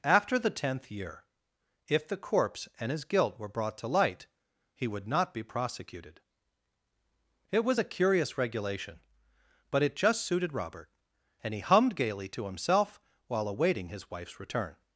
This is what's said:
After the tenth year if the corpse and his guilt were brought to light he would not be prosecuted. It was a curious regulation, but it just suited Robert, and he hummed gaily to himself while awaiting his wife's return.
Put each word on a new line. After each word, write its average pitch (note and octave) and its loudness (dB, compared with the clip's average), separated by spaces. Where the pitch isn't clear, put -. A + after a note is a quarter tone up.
After G#3 4
the A3+ 2
tenth C3 -2
year F#2 -8
if D3+ 2
the G3 -4
corpse D#3+ 0
and A2+ -2
his D3 -4
guilt C#3+ 2
were G#2+ -8
brought G#2+ -2
to A#2 -6
light C3+ 2
he B2+ -4
would G2+ -6
not E3 0
be A2 -6
prosecuted. - -8
It A3 2
was A#3+ 2
a A3+ 2
curious F3+ 2
regulation, G#2 -4
but C#3+ 4
it C#3+ 0
just A3+ 2
suited F3 -2
Robert, E2+ -6
and A2 -4
he G#2 -4
hummed G#3+ 6
gaily G2+ -2
to A2+ -6
himself F3 0
while A2 -2
awaiting G#2+ 0
his G2+ -10
wife's F2 -10
return. F#2+ -4